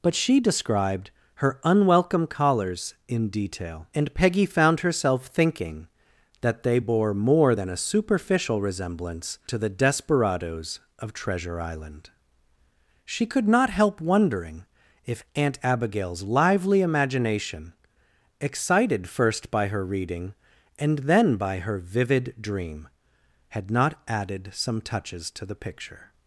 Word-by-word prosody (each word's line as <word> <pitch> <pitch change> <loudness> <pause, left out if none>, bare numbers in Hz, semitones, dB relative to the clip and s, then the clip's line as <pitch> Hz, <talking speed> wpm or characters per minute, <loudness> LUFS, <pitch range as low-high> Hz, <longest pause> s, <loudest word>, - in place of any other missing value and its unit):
But 170 -2 +2
she 255 +10 +5
described 100 - 0 0.2
her 135 -1 0
unwelcome 175 -1 +5
callers 110 -13 -1
in 115 -3 -2
detail, 90 -6 -7
and 150 0 -1
Peggy 185 +3 +4
found 160 -2 +4
herself 145 -7 +1
thinking 85 - -1 0.5
that 115 -1 -1
they 120 -1 +3
bore 110 -3 0
more 130 +5 +5
than 100 -5 -1
a 90 - -7
superficial 190 - 0
resemblance 90 -3 -6
to 120 - -4
the 110 -1 -2
desperadoes 95 - 0 0.2
of 110 -1 -10
Treasure 85 -5 -6
Island. 80 -1 -11 0.9
She 230 - -2
could 245 -1 0
not 245 +4 +6
help 205 0 +2
wondering 100 - +1 0.4
if 120 - -7
Aunt 145 -2 0
Abigail's 105 -8 -2
lively 185 - +4
imagination, 125 - -1 0.7
excited 180 - +1
first 110 +4 0
by 105 -3 0
her 100 -1 -4
reading, 90 -1 -6 0.4
and 150 +1 0
then 165 - +4
by 95 -1 -3
her 100 +2 -5
vivid 125 +8 0
dream, 90 -8 -7 0.6
had 105 -1 -8
not 130 +7 +3
added 100 -3 -5
some 110 +1 -3
touches 90 -7 -7
to - - -12
the - - -10
picture. - - -13
115 Hz, 130 wpm, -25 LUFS, 95-155 Hz, 0.9 s, not